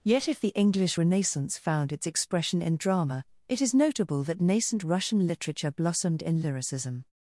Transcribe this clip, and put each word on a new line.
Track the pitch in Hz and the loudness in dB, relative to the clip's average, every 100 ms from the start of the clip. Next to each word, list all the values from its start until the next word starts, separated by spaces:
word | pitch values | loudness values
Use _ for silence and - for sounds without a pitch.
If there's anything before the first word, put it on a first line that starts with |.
Yet | 208 254 330 | 2 2 0
if | 294 | -2
the | 208 | -2
English | 208 202 190 180 | 2 2 4 0
Renaissance | - 170 190 190 147 143 - | 2 2 2 0 -2 -6 -4
found | - 156 143 | -2 0 -2
its | 147 165 | -4 -6
expression | - - 175 160 175 | -6 -2 -2 0 0
in | 170 165 | 0 0
drama, | 190 185 151 131 - - - | 2 2 0 -2 -8 -20 -6
it | 254 | -2
is | 269 | 2
notable | 262 302 - 180 143 | 4 4 2 0 0
that | 139 170 | -2 0
nascent | 175 214 - 220 | 2 2 0 -2
Russian | 160 180 - 214 | 0 -2 0 2
literature | 175 165 - 147 151 | 2 0 -4 -4 -4
blossomed | 143 170 170 180 160 | 0 0 0 -2 -2
in | - 165 | 0 0
lyricism. | 156 135 131 135 131 123 - _ | 0 -4 -4 -6 -6 -8 -12 _